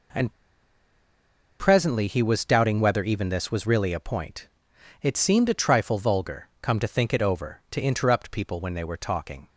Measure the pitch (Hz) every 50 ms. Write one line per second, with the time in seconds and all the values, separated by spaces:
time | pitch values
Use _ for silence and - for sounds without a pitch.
0 | _ _ - 147 131 113 _ _ _ _ _ _ _ _ _ _ _ _ _ _
1 | _ _ _ _ _ _ _ _ _ _ _ _ - 190 196 190 175 165 123 110
2 | 104 98 - 127 117 107 113 - - - 131 113 117 110 104 107 110 104 98 104
3 | 90 107 107 98 104 92 92 90 - - 117 104 - 110 117 110 98 92 87 85
4 | _ - 120 95 78 - - - - _ _ _ _ _ _ _ - - - _
5 | - 143 - - - - 196 233 240 226 214 - - - 135 117 - - 113 101
6 | 101 117 101 95 90 - 71 - - _ _ _ - - 117 107 120 113 - 127
7 | 120 113 - 120 107 98 92 85 80 78 - - _ _ - - 107 139 127 -
8 | - 123 123 - - - - 107 98 - 92 87 90 90 87 87 82 80 85 -
9 | - - 95 82 76 - 71 67 69 _ _